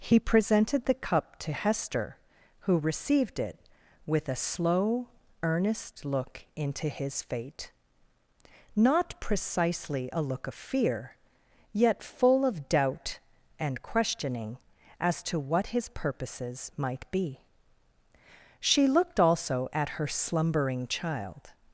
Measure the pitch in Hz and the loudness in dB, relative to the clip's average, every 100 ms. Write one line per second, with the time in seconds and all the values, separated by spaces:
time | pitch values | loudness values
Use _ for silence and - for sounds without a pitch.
0 | - 233 - 226 208 208 220 277 254 254 | 6 4 6 2 6 4 4 2 0 -2
1 | - 165 - - - 139 202 220 - 123 | 2 0 0 -10 -8 -2 0 0 -2 -4
2 | 98 - _ _ _ _ - 170 156 - | -4 -10 _ _ _ _ 0 2 2 -4
3 | - 285 247 - 104 - _ _ _ _ | 2 2 2 -2 -6 -6 _ _ _ _
4 | - 156 - 127 - - 170 180 208 240 | -2 -2 0 -4 -4 -2 2 2 2 -2
5 | 247 _ _ _ 165 165 196 220 - - | -4 _ _ _ 0 2 0 -2 -8 -10
6 | 143 139 127 - - - 143 139 151 - | -2 -2 -2 -12 -16 -6 -4 -2 -6 -4
7 | 139 - - 120 127 - - _ _ _ | -6 -6 -6 -6 -6 -12 -16 _ _ _
8 | _ _ _ _ - - - 208 233 320 | _ _ _ _ -20 -20 -6 2 4 4
9 | - - - 202 - - 170 170 - 139 | 0 -8 -2 -2 0 0 0 -2 -4 -4
10 | 127 165 143 131 - - - 269 185 110 | -2 -2 -2 -4 -6 -12 -4 0 2 0
11 | 123 - _ _ _ _ _ 208 233 - | -8 -20 _ _ _ _ _ 2 2 2
12 | - - 247 269 269 180 139 151 139 - | -8 2 4 6 2 -2 0 2 2 -2
13 | - - _ _ _ - 147 127 - 226 | -10 -12 _ _ _ -6 -4 -4 -2 -2
14 | 220 - 139 123 110 143 _ _ - - | 0 -2 -4 -4 -6 -10 _ _ -20 -2
15 | 175 165 - 165 139 170 - 240 - - | -2 -2 -4 -4 0 -2 0 -4 -4 -4
16 | 147 - 127 - 123 123 - - 135 131 | -4 -4 -10 -8 -10 -10 -12 -4 -4 -4
17 | - 190 175 131 _ _ _ _ _ _ | -4 -2 -2 -6 _ _ _ _ _ _
18 | _ _ - - - _ - - 277 285 | _ _ -20 -20 -20 _ 0 4 4 4
19 | 359 - 165 170 - 127 131 156 147 - | 2 4 4 4 0 -4 -2 -4 -4 -4
20 | 147 - - 165 165 156 135 127 127 - | -4 -4 -2 0 0 2 0 -2 -4 -6
21 | 170 139 98 135 - - _ | -4 -4 -6 -12 -20 -20 _